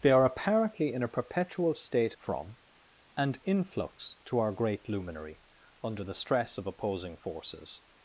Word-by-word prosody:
They 145 - +8
are 130 0 +10
apparently 200 - +3
in 125 -1 -1
a 120 - -3
perpetual 175 +6 +1
state 115 -5 +1
from, 90 - -5 0.6
and 140 -2 +1
influx 190 -1 -1
to 120 - +2
our 110 -1 +2
great 105 +1 -1
luminary, 85 -7 -6 0.4
under 110 -3 -4
the 95 +1 -7
stress - - +2
of - - -6
opposing 90 -5 -3
forces. - - -8
120 Hz, 150 wpm, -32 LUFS, 100-155 Hz, 0.6 s, are